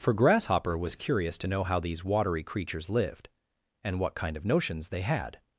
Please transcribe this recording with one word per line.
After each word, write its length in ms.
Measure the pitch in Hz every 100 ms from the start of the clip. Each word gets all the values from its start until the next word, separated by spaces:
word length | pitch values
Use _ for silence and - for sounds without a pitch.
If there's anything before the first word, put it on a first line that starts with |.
For 120 | -
Grasshopper 600 | 104 135 220 - 90 90
was 200 | 82 87
curious 420 | - - 117 82 -
to 100 | 95
know 160 | 95
how 160 | 92 90
these 280 | 85 82 95
watery 360 | 104 98 82
creatures 460 | 82 104 90 82 78
lived, 400 | 113 98 - - _ _ _ _ _
and 160 | 104 92
what 140 | 92
kind 240 | - 82 80
of 80 | 90
notions 420 | 165 - 82 76
they 140 | 87
had. 380 | 95 151 62 - _